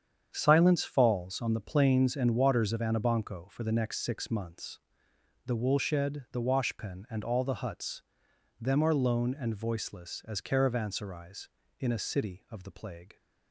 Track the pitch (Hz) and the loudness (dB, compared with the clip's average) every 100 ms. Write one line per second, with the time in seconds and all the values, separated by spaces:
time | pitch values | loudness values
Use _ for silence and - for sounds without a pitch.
0 | _ _ _ - - 156 180 175 - - | _ _ _ 0 6 8 8 4 2 4
1 | 120 98 90 - 117 113 - 147 139 127 | 4 4 -4 -4 -2 -2 0 2 4 6
2 | 127 143 120 113 135 123 107 107 113 113 | 2 2 2 4 4 4 0 0 0 0
3 | 117 117 107 92 87 - 110 113 110 - | 2 0 -2 -10 -12 -6 0 0 0 -4
4 | - 107 - 110 90 82 - - _ _ | -6 -6 -4 -4 -6 -12 -16 -16 _ _
5 | _ _ _ _ - 117 123 139 - 147 | _ _ _ _ -6 -2 0 0 0 0
6 | 143 147 127 123 120 131 - - 101 92 | -2 -4 -6 -4 0 0 -2 -6 -8 -8
7 | 101 110 117 123 131 127 120 - - - | -6 -6 -2 0 0 -4 -4 -6 -10 -12
8 | _ _ _ _ _ _ 113 139 156 151 | _ _ _ _ _ _ 0 2 2 2
9 | 127 120 120 139 120 104 113 113 - 92 | 2 2 0 -2 -4 -2 -4 -4 -6 -12
10 | 87 - - 104 - 135 135 117 107 - | -12 -12 -8 -8 -2 0 2 0 -4 -6
11 | 101 87 87 - - _ _ _ 127 117 | -8 -10 -14 -16 -18 _ _ _ -2 -2
12 | - 143 110 92 _ 104 92 - 104 85 | -2 -2 -4 -10 _ -12 -12 -10 -12 -12
13 | 95 - _ _ _ | -16 -20 _ _ _